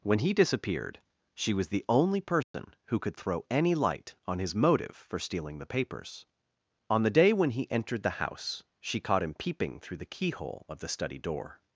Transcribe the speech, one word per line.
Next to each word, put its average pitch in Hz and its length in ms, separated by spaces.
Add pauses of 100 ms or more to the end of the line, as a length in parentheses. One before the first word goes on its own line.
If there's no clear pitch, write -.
When 104 160
he 165 140
disappeared, 95 640 (360)
she - 180
was 95 140
the - 200
only 180 340
person - 520 (120)
who 117 120
could - 180
throw 87 360
any 165 240
light 104 400 (120)
on 90 120
his 90 160
motive 139 400
for - 240
stealing 76 400
the 71 80
papers. - 580 (640)
On 110 140
the 110 80
day 175 220
when 180 180
he 120 180
entered 117 320
the - 200
house, - 420 (160)
she - 200
caught 95 220
him 80 140
peeping 82 440
through - 180
the 76 80
keyhole - 600
of 78 120
the - 80
study 78 320
door. 71 420 (140)